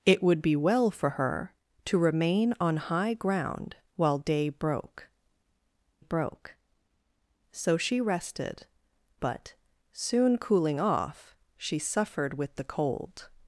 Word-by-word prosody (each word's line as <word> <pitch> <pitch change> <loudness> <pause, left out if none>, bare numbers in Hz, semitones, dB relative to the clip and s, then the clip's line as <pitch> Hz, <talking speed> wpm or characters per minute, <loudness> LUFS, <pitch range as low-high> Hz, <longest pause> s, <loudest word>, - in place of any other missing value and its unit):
It 190 -1 +7
would 175 -3 +5
be 155 -1 +3
well 215 +11 +4
for 145 -7 -1
her 140 +7 -2 0.3
to 195 - +2
remain 170 +7 +3
on 165 -2 +2
high 170 +8 0
ground 195 -1 -3 0.2
while 150 -6 +3
day 150 +1 0
broke 150 +1 -5 0.9
broke. - - -5 1.0
So 165 - +1
she 250 +9 +1
rested, 190 -7 -4 0.5
but, - - -5 0.4
soon 245 0 +3
cooling 165 -11 +2
off, - - -1 0.2
she 155 - -3
suffered 150 -5 -1
with 145 -1 -5
the 135 - -6
cold. 140 -1 -4
170 Hz, 120 wpm, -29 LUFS, 150-200 Hz, 1.0 s, It